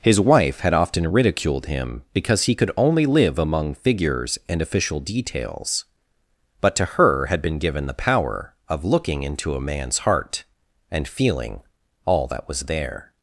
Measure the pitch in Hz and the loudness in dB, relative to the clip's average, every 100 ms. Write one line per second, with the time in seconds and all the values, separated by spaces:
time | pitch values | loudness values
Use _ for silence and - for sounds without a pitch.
0 | 117 101 101 147 73 - 90 82 85 87 | 6 4 6 4 4 0 2 4 2 0
1 | 82 104 113 - 80 67 65 67 62 58 | 2 4 2 0 -2 -2 -4 -4 -4 -8
2 | - - - 107 - 117 101 - 135 165 | -6 -4 0 0 2 2 0 2 2 4
3 | 147 147 95 67 78 80 76 69 127 107 | 4 4 4 2 0 0 -2 -2 -2 2
4 | 80 64 62 - - 85 80 98 - 76 | 0 0 -4 -8 -4 -4 -2 -2 -2 -6
5 | 73 113 120 67 58 - - - - _ | -4 -6 -4 -6 -6 -8 -6 -8 -8 _
6 | _ _ _ _ _ _ 98 - 92 - | _ _ _ _ _ _ 2 2 0 4
7 | 151 67 69 85 80 78 82 73 69 - | 4 4 0 -2 -2 -2 -2 -2 -4 -4
8 | - 127 69 50 - _ _ 78 90 165 | 0 0 0 -6 -10 _ _ -4 0 0
9 | - 73 69 73 80 67 69 71 64 - | 0 -4 -4 -4 -4 -4 -4 -6 -4 -2
10 | - 85 - - - _ _ _ _ 80 | 0 0 -2 -12 -14 _ _ _ _ -6
11 | 69 - 131 71 57 50 _ _ _ _ | -6 -2 -2 -2 -6 -12 _ _ _ _
12 | - 87 65 - - 80 73 80 69 50 | 0 0 0 -8 -6 -8 -4 -4 -4 -10
13 | - _ | -16 _